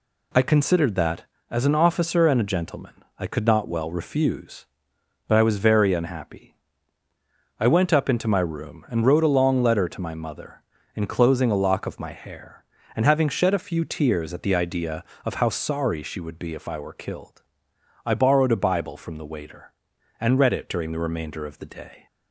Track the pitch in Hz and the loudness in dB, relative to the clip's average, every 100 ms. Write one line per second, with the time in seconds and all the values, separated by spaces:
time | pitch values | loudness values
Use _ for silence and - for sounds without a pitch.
0 | _ _ _ 127 131 151 - 175 139 95 | _ _ _ 0 4 2 4 2 2 0
1 | 82 85 _ _ _ 117 135 151 170 175 | -2 -2 _ _ _ -2 0 4 2 2
2 | 165 175 160 127 104 90 82 80 - _ | -2 2 4 2 0 -2 -4 -10 -14 _
3 | _ _ 101 - 107 107 92 85 80 87 | _ _ -4 0 2 2 0 -4 -2 -6
4 | - 147 151 76 - - _ _ _ _ | -4 -2 0 -2 -10 -20 _ _ _ _
5 | _ _ - 110 113 104 110 110 101 87 | _ _ 2 4 4 4 4 4 4 0
6 | 82 82 - - - _ _ _ _ _ | -2 -10 -12 -18 -20 _ _ _ _ _
7 | _ _ _ _ _ _ 120 165 185 147 | _ _ _ _ _ _ 2 4 4 2
8 | - 120 113 98 87 76 76 78 - 117 | 2 -2 2 2 0 -4 -10 -14 -6 0
9 | 117 151 156 135 135 131 120 110 87 - | 4 4 4 2 2 2 2 2 0 -2
10 | 85 80 80 76 - - _ _ _ - | -6 -6 -8 -10 -16 -20 _ _ _ -6
11 | 104 - 123 127 123 101 98 95 - - | -4 2 4 4 2 2 2 0 -2 -8
12 | 82 - 101 85 - - _ _ _ - | -10 -10 -14 -14 -18 -20 _ _ _ 0
13 | 123 151 151 - 180 190 - 165 165 - | 2 2 0 2 0 0 -2 -4 -4 0
14 | 139 92 80 87 98 90 87 90 82 78 | 2 2 -2 -4 0 0 0 -4 -4 -6
15 | - - 113 - 117 - - 143 131 80 | -12 -10 -8 0 -2 0 -4 -2 -2 -2
16 | 76 101 82 80 85 78 - 78 73 - | -6 -8 -8 -8 -8 -6 -6 -8 -8 -10
17 | - 82 - _ _ _ _ _ _ _ | -10 -10 -12 _ _ _ _ _ _ _
18 | - 107 131 139 131 110 98 90 78 73 | -4 2 4 4 4 2 2 0 -4 -10
19 | - 78 78 76 76 76 - _ _ _ | -10 -10 -8 -10 -12 -18 -20 _ _ _
20 | _ _ 117 131 131 90 - 90 80 80 | _ _ 2 4 4 2 -4 -4 -4 -2
21 | 82 82 80 78 76 - 76 - 76 - | -2 -2 -6 -6 -10 -10 -14 -14 -16 -20
22 | _ _ _ | _ _ _